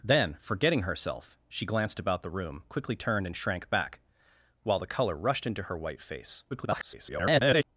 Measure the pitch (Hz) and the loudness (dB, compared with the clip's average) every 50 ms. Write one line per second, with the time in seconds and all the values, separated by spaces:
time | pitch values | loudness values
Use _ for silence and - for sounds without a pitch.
0 | - 101 139 151 110 80 73 - - - 110 95 143 165 170 127 87 90 85 - | 4 4 4 4 4 2 -2 -8 -4 -4 0 2 4 4 4 2 0 0 -2 -2
1 | - 85 64 60 - - - _ _ _ - - 110 90 107 110 107 107 - - | -2 -4 -4 -6 -10 -16 -20 _ _ _ -8 -6 -4 0 0 0 0 0 -2 -2
2 | 90 95 92 90 - 87 82 95 90 80 71 76 - _ - 147 - - 117 - | 0 0 0 0 -2 -6 -4 -4 -4 -4 -8 -10 -14 _ -8 -6 -4 -4 -6 -4
3 | - 120 110 104 95 87 85 - - - 95 90 - _ - 98 80 - - - | -2 0 0 0 0 -2 -4 -4 -2 -2 -2 -2 -2 _ 0 0 0 -2 -8 -20
4 | _ _ _ _ _ _ _ _ _ _ _ _ _ 113 101 90 92 - - - | _ _ _ _ _ _ _ _ _ _ _ _ _ 2 2 2 2 -2 0 0
5 | 131 101 82 73 87 123 139 - - 131 104 104 95 - 92 82 80 78 73 - | 0 0 0 0 0 0 0 0 -2 -4 -4 -4 -4 -6 -6 -4 -4 -6 -6 -8
6 | - - 78 64 - - - - _ _ 135 - - - - - - - - - | -10 -12 -10 -10 -8 -10 -10 -10 _ _ -8 -6 -2 -2 -2 -2 -4 -10 -12 -12
7 | - - - - - - - 135 - 285 165 151 - _ _ | -10 -8 -4 0 2 4 6 6 6 6 4 4 2 _ _